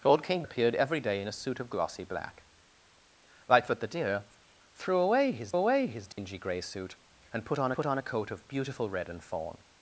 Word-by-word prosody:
Old 145 +2 +7
King 180 +1 0
Appeared 120 -6 +2
every 155 +2 +2
day 100 -4 0
in 100 - -6
a 105 - -4
suit 125 +5 -4
of 125 -2 -7
glossy - - -3
black. - - -8 1.1
Lightfoot - - +7
the - - -2
Deer, 100 +1 -1 0.5
threw 185 -1 0
away 245 +9 +5
his - - -9
away 240 +8 +4
his 105 -4 -10
dingy 100 -1 -10
gray 90 0 -4
suit, 95 +1 -8 0.4
and 115 -1 -4
put 145 +4 -1
on 130 -1 +2
put 150 +3 -1
on 135 -1 +2
a 135 - -1
coat 110 -4 -3
of - - -10
beautiful 135 -5 -3
red 90 -2 -3
and 85 -2 -11
fawn. - - -7
130 Hz, 210 wpm, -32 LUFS, 100-155 Hz, 1.1 s, Old